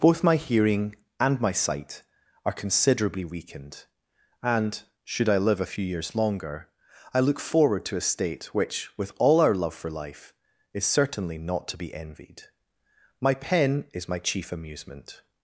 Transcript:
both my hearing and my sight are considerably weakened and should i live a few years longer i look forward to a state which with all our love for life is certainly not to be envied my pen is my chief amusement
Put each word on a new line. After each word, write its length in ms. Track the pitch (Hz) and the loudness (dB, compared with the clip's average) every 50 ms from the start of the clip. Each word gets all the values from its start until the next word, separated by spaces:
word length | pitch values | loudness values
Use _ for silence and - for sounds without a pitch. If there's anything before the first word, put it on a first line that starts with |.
both 220 | - 165 165 - - | 8 6 6 6 4
my 120 | 170 165 | 4 4
hearing 600 | 151 - - 123 110 107 107 104 101 104 104 - _ _ _ _ _ | 2 0 2 2 4 4 4 4 2 0 -4 -6 _ _ _ _ _
and 200 | 123 135 139 117 | 2 2 2 2
my 120 | 117 98 | 0 0
sight 500 | 92 - - - 73 71 73 - - - _ _ _ _ _ _ _ _ _ | 0 0 -2 -2 -2 -4 -6 -12 -16 -20 _ _ _ _ _ _ _ _ _
are 200 | 95 - - - | -4 -4 -4 -4
considerably 600 | 101 - - - 135 127 - 107 98 85 95 90 | -2 0 2 4 4 4 4 2 -2 0 -4 -6
weakened 640 | 80 85 85 80 - - 71 69 71 - - - _ _ _ _ _ _ _ _ _ _ _ | -6 -8 -10 -10 -10 -14 -14 -14 -14 -16 -18 -20 _ _ _ _ _ _ _ _ _ _ _
and 400 | - 123 117 113 107 107 - - - _ _ _ _ | 0 0 2 2 2 0 -4 -8 -14 _ _ _ _
should 260 | - - - 120 107 | -10 -2 0 2 4
i 80 | 101 | 4
live 240 | 98 98 110 107 92 | 4 4 4 2 2
a 120 | 92 - | 0 -4
few 120 | - - 98 | -2 -4 -4
years 320 | 90 90 85 78 - - | -2 -2 -4 -6 -4 -2
longer 540 | 110 110 107 101 92 82 76 73 78 - _ _ _ _ _ - - - - | 0 0 0 0 -2 -6 -8 -10 -10 -12 _ _ _ _ _ -20 -20 -20 -2
i 80 | - 127 | 0 2
look 180 | 131 139 143 - | 2 2 0 -2
forward 460 | - - - 165 151 127 104 90 - | -4 0 4 4 4 4 4 0 -4
to 140 | - 104 90 | -4 -6 -4
a 80 | - | -2
state 480 | - - - 98 85 80 - - - - | -4 -2 -2 -2 -2 -2 -6 -12 -4 0
which 420 | 104 95 - - - - - _ | 0 0 0 -2 -10 -10 -10 _
with 160 | - 98 - - - | -6 -6 -6 -2 2
all 240 | 120 135 156 165 | 4 4 6 6
our 120 | 160 127 104 | 4 4 2
love 200 | 92 87 82 - | 2 0 -4 -4
for 160 | - - 82 | -6 -8 -8
life 420 | 78 78 73 73 73 - - - _ _ _ _ _ _ _ _ | -6 -6 -8 -10 -12 -16 -20 -20 _ _ _ _ _ _ _ _
is 140 | - 101 - | -6 -4 -2
certainly 500 | - - 147 143 135 - 107 95 85 82 | 0 2 2 2 0 -2 -6 -6 -6 -6
not 320 | 78 80 87 90 87 - - | -6 -4 -4 -4 -4 -4 -8
to 80 | - | -10
be 160 | 80 90 80 | -10 -10 -10
envied 520 | - 82 80 78 78 - 71 _ 85 - - _ _ _ _ _ _ _ _ _ _ _ _ _ _ _ | -8 -10 -12 -12 -14 -18 -20 _ -20 -20 -20 _ _ _ _ _ _ _ _ _ _ _ _ _ _ _
my 120 | 127 135 131 | 0 0 0
pen 500 | - - - 185 175 147 135 139 143 - _ | 0 -2 0 2 2 4 2 2 -2 -4 _
is 160 | - 92 - - | -10 -10 -6 -4
my 100 | 90 87 | -6 -4
chief 340 | - - - 95 85 - | -4 -4 -4 -4 -6 -6
amusement 680 | 90 82 80 78 76 76 - - 69 71 - - - - _ _ _ _ | -8 -8 -8 -10 -12 -12 -14 -14 -16 -16 -16 -18 -20 -20 _ _ _ _